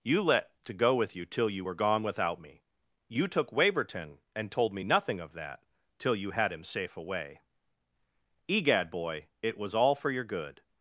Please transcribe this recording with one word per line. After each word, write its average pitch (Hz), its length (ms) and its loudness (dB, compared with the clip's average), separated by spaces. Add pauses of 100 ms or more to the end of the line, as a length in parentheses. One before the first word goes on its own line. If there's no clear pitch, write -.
You 165 200 2
let 143 400 2
to - 100 -10
go 117 220 4
with 113 200 0
you 87 120 -8
till 117 200 0
you 95 160 -4
were 92 140 -4
gone 107 300 2
without 87 360 -2
me. 76 220 -20 (460)
You 127 180 0
took 170 260 -2
Waverton 110 680 0 (160)
and 107 180 -4
told 113 200 2
me 95 120 -6
nothing 117 360 2
of 82 140 -10
that 76 300 -10 (340)
till 127 180 0
you 98 180 -4
had 104 200 2
him 80 100 -10
safe 92 360 -6
away." 82 420 -8 (1040)
"Egad, 135 440 2
boy, 82 380 -4 (120)
it 113 160 -2
was 104 180 -6
all 131 200 4
for 139 160 -4
your 127 140 -6
good." 85 360 -8 (200)